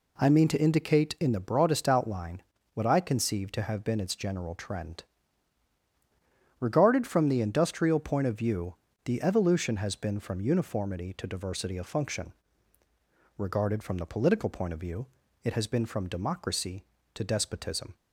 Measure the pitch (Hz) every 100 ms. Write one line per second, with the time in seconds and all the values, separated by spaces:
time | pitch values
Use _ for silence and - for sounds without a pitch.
0 | _ - 139 151 160 156 156 160 - 151
1 | 156 - 151 107 95 120 165 147 - 127
2 | 113 95 85 90 _ _ _ - 110 151
3 | 180 131 - 107 98 - 104 107 104 110
4 | 98 - 101 95 85 82 - 95 82 82
5 | - _ _ _ _ _ _ _ _ _
6 | _ _ _ _ _ _ 120 151 202 262
7 | 233 175 151 131 107 143 170 - 165 156
8 | - 143 135 110 113 95 87 - _ _
9 | - 120 170 214 175 175 - 107 104 -
10 | 107 101 - 92 107 180 - 113 101 92
11 | 90 - 95 92 95 92 92 92 90 151
12 | 139 - 92 _ _ _ _ _ _ _
13 | _ _ _ - 95 104 104 107 - 92
14 | 82 107 151 220 104 - 90 80 87 87
15 | 131 _ _ _ 120 117 104 123 113 107
16 | 90 90 110 180 - - 95 95 _ _
17 | _ - 95 107 - 101 - 85 - -
18 | _